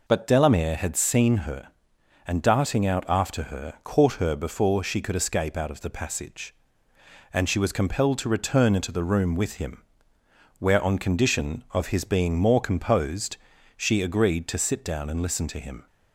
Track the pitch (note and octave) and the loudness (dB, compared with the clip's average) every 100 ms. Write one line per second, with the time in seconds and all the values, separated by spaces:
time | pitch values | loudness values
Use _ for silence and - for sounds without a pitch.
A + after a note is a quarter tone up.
0 | _ A2+ - B2+ D3+ F#2+ D#2+ D#2+ F2+ D#2 | _ 0 4 6 6 6 2 -2 -4 -2
1 | - A#2+ A#2 A#2 D#2 C2+ - _ _ _ | 0 2 4 2 -2 -10 -12 _ _ _
2 | _ _ - F2 A2+ A2+ C#3+ A#2 G2 F#2 | _ _ -4 0 2 2 2 0 0 0
3 | - F#2 F#2 - D2 C#2 D2+ - - - | 0 0 0 -6 -10 -10 -10 -14 -2 4
4 | C#3+ - E2 D2 D#2+ - G2+ G2 F2+ G#2+ | 4 2 -2 -2 -6 0 0 0 -2 -6
5 | F#2 F#2+ - F#2+ D#2+ E2 D2+ D2+ - - | -4 -4 -2 -2 -4 -6 -8 -8 -12 -10
6 | E2 - D2+ - - _ _ _ _ _ | -10 -10 -12 -14 -18 _ _ _ _ _
7 | - - _ F#2 F#2 G#2 G2 - F#2+ - | -20 -20 _ -2 0 0 0 0 -2 2
8 | C#3 C3 A#2 A2 - C3+ A#2+ G2 - F2 | 2 2 -2 -2 2 4 4 2 0 -4
9 | E2+ G2+ F#2 E2+ G2+ - C2+ - _ _ | 0 0 2 0 -2 -4 -8 -8 _ _
10 | _ _ _ _ _ _ F#2+ G2 F#2+ F#2+ | _ _ _ _ _ _ 2 4 4 0
11 | - F2+ B2+ - D2 - - - - G2 | 0 2 2 2 -4 -8 -4 -4 -2 -4
12 | - F#2+ F2 E2 G#2+ B2 - F2+ - A2 | 0 0 2 2 4 2 0 -4 2 0
13 | C#2+ F#2 - - _ _ _ _ - G#2+ | 0 -6 -8 -12 _ _ _ _ -2 0
14 | F#2 G#2 A2 E2+ E2+ E2+ - C3 - D#2 | 0 2 2 0 -4 -4 -4 -4 -4 -6
15 | D2 E2 F2 - D#2+ D2 C2+ A#1+ _ _ | -4 -4 -2 -4 -6 -6 -12 -14 _ _
16 | _ | _